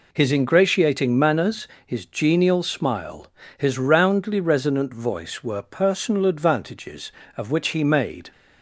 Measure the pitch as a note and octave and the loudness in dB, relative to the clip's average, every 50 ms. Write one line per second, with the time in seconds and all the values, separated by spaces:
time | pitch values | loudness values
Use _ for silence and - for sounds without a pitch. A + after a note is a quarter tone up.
0 | _ _ _ - D3 B2+ D3 C#3+ C3 A#2+ D#3+ F3 G3 F#3+ - G3 E3 D3+ C#3 - | _ _ _ 0 2 2 2 0 2 4 4 4 4 4 4 2 2 2 2 0
1 | C#3+ B2 A#2+ B2+ D3 D#3 D#3 D#3+ E3+ G#3 A3 - - - - - _ _ B2+ A2+ | 0 0 2 2 4 2 2 2 0 -2 -2 -6 -14 -18 -20 -20 _ _ -8 -8
2 | - _ - - D3+ D#3 E3 F3 F3+ F3+ F3+ F3+ E3+ - - - D#3+ C3+ A2+ F#2+ | -8 _ -6 0 2 2 4 4 4 2 2 0 -2 -6 -6 -4 -2 -2 -2 -4
3 | E2 D#2+ D#2+ D2+ - _ _ _ - - - _ C#3+ C#3 A#2+ C3 C3 C3+ D#3 E3 | -6 -10 -14 -16 -18 _ _ _ -20 -20 -8 _ -2 -2 -2 -2 2 4 4 6
4 | F3+ F#3+ G3+ G3+ F#3+ G#3+ G#3 G3+ F3 E3 D3+ C3+ B2+ D3 C#3 C#3 C#3 C3 A#2+ A2+ | 6 4 2 0 -2 -2 -4 -2 0 2 0 2 2 0 0 0 -2 -4 -6 -6
5 | A#2 A#2+ G2+ E2+ E2 - - - - A#2+ G#2 G2+ - _ - - F#3+ G3 F#3+ - | -4 -4 -4 -4 -10 -12 -14 -10 -8 -6 -6 -6 -8 _ -4 0 0 0 0 -2
6 | - - G#3 G3 F#3+ F#3+ E3+ D3 D#3 E3+ D3 G#2+ - - A2+ F#2+ - - D2+ C#2+ | -4 -2 -2 0 0 0 0 2 2 2 2 2 -4 -10 -16 -16 -16 -16 -16 -14
7 | - - - - - - _ - G#2+ G#2+ C#3+ E3 D#3 - - D#3+ D3 C#3+ D#3 C#3+ | -16 -16 -18 -20 -20 -16 _ -10 -6 -4 -4 -4 -4 -4 -4 0 0 2 2 2
8 | A2+ E2+ D2+ E2+ F2 - _ _ _ _ _ _ | 0 -2 -6 -12 -18 -20 _ _ _ _ _ _